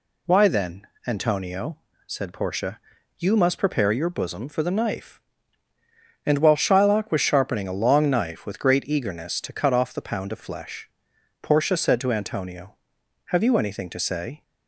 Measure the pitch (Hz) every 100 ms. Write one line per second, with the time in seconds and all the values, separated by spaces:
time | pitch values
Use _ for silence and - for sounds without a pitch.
0 | _ _ - 185 208 113 90 90 - _
1 | - 104 123 101 92 92 123 151 _ _
2 | _ - 95 - 95 - 95 107 _ _
3 | _ _ 175 220 175 - 180 - 104 113
4 | 170 175 87 87 139 - 156 196 233 107
5 | - _ _ _ _ _ _ _ _ _
6 | _ _ - 143 156 151 - 190 202 208
7 | 208 156 - 143 131 113 98 95 117 143
8 | 151 131 85 82 - - 135 135 139 147
9 | 117 85 82 - - - 143 123 127 -
10 | - 101 98 110 - 82 - - - _
11 | _ _ _ _ - 151 - 175 - 123
12 | 127 110 98 107 92 90 92 _ _ _
13 | _ _ - 175 233 214 104 95 90 -
14 | - 87 92 151 _ _